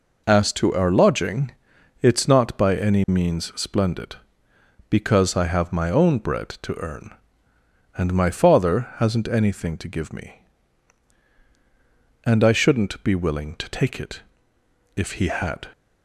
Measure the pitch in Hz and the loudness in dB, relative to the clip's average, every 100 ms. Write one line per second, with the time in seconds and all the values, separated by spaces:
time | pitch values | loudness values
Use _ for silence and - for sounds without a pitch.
0 | _ _ - 104 101 - 104 90 90 101 | _ _ 2 2 2 0 0 2 2 4
1 | - 135 92 107 135 _ _ _ _ _ | 4 2 -4 -4 -6 _ _ _ _ _
2 | 123 - - 135 117 - 98 95 104 101 | 2 2 2 2 2 0 0 2 2 2
3 | 95 92 87 85 - - - 104 95 - | 2 2 0 -2 -6 -10 -4 -2 -2 -4
4 | - - _ _ _ _ _ _ _ 107 | -12 -18 _ _ _ _ _ _ _ -2
5 | - 104 92 92 85 87 85 87 85 110 | 2 2 2 0 -2 -2 -2 -2 0 2
6 | 175 139 - 60 - - - - 82 65 | 2 2 -2 -6 -8 -14 -12 -10 -10 -12
7 | 53 - _ _ _ _ _ _ _ - | -18 -20 _ _ _ _ _ _ _ -4
8 | 90 92 90 - 180 143 87 98 123 - | -2 0 0 4 4 4 4 -2 -4 -4
9 | 113 117 107 113 107 - 87 78 87 80 | -2 -2 -2 0 0 -2 -8 -8 -10 -10
10 | 78 - - - _ _ _ _ _ _ | -10 -12 -16 -20 _ _ _ _ _ _
11 | _ _ _ _ _ _ _ _ _ _ | _ _ _ _ _ _ _ _ _ _
12 | _ _ - 113 110 110 - 131 98 - | _ _ 0 4 4 4 2 2 -2 -4
13 | - 92 85 73 76 - - - 139 - | -2 0 -2 -4 -8 -12 -12 -4 -4 -4
14 | - - _ _ _ _ _ _ _ - | -14 -14 _ _ _ _ _ _ _ -8
15 | 95 - - - 92 - - _ _ _ | -8 -4 -4 -2 -6 -8 -14 _ _ _